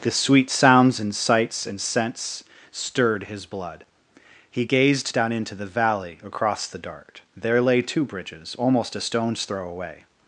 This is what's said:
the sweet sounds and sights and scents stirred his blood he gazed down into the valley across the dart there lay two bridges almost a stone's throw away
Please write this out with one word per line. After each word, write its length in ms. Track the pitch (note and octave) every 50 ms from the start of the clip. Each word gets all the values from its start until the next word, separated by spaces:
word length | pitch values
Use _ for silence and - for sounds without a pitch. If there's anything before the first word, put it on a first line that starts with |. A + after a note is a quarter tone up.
the 100 | - A#2
sweet 380 | - - - - C#3 C3+ C3 -
sounds 500 | - - C#3 C3+ B2+ B2+ B2+ C3 A#2+ -
and 140 | G#2+ G#2 G2+
sights 540 | - - - A#2 A2+ A#2 A#2 - - -
and 120 | - G2+ G2
scents 640 | - - - B2 A2+ A#2 - - - - - - - _ - - - _
stirred 540 | - - - - - C#3 B2 A2+ A2 G2 G2
his 200 | - G#2+ G2+ F#2
blood 380 | _ - G2 F2+ E2+ D#2 D#2 - _ _ _ _ _ _ - _ _ - - _ _
he 160 | - B2
gazed 500 | B2 A#2 C#3 C3 C3+ C#3+ C#3+ C3+ - -
down 200 | - C3 A2+ A2+
into 220 | A#2 A2+ A2 - G2+
the 100 | F#2+ G#2
valley 520 | G2 F2+ A#2 A2+ A2+ G#2+ G2+ F#2 F2 E2 E2 -
across 420 | G2+ - - A2+ G#2+ G2+ - -
the 120 | - - F2
dart 420 | E2 F2+ D#2+ D2 - - _ - _ _ _
there 240 | G#2 G2 A2+ A#2 B2
lay 220 | B2 B2+ B2+ B2
two 220 | A#2+ - - D#3+ D3
bridges 500 | A2+ G#2 F#2+ E2+ - E2 D#2+ D#2+ - -
almost 380 | - A#2+ B2+ C3 A#2+ G#2 - -
a 60 | G#2
stone's 440 | - - - A#2 A2+ A#2 A2+ - -
throw 240 | - G#2 F#2+ F#2 F2
away 360 | F2 F2+ F2+ E2 D2+ D#2 _ _ _ _ _